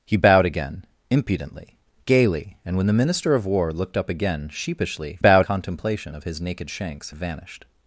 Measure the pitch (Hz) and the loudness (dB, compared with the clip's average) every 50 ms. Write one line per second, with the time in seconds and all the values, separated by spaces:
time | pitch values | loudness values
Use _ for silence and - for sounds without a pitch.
0 | _ - 107 98 - 101 95 95 90 87 76 82 71 67 71 95 - _ _ _ | _ -2 0 4 6 8 8 8 6 4 0 -4 -6 -6 -10 -12 -16 _ _ _
1 | _ _ - 175 - - 98 - 73 - - - - _ _ _ _ _ _ _ | _ _ 0 0 2 0 -4 -4 -4 -12 -14 -18 -20 _ _ _ _ _ _ _
2 | _ - 131 127 123 104 85 73 - - - _ _ 87 90 92 95 104 104 113 | _ 2 4 4 4 4 2 -2 -6 -10 -20 _ _ -4 -2 0 2 2 2 2
3 | 127 160 175 - - 170 147 123 98 95 98 95 85 80 80 82 95 - - 104 | 2 0 -2 -2 0 0 0 0 0 0 0 0 0 0 -2 -4 -6 -4 -4 -6
4 | 90 - 90 78 101 95 82 73 73 76 - - - 165 170 - 90 - - - | -4 -4 -4 -2 -2 -2 -2 -4 -8 -10 -10 -10 -8 -8 -4 -4 -4 -6 -4 -10
5 | 78 73 - - - 104 95 95 92 - 101 95 87 - 87 - - 110 107 - | -10 -12 -6 2 4 6 6 6 6 4 0 -4 -4 -6 -8 -6 -4 -6 -6 -6
6 | - 73 76 76 - 90 82 78 87 90 87 - 85 - - - 104 85 73 73 | -10 -14 -14 -10 -10 -10 -8 -6 -6 -8 -8 -8 -10 -12 -10 -8 -8 -8 -8 -12
7 | - - - 78 90 87 80 73 - - - - - _ _ _ _ | -16 -18 -10 -8 -8 -8 -8 -10 -12 -18 -20 -20 -20 _ _ _ _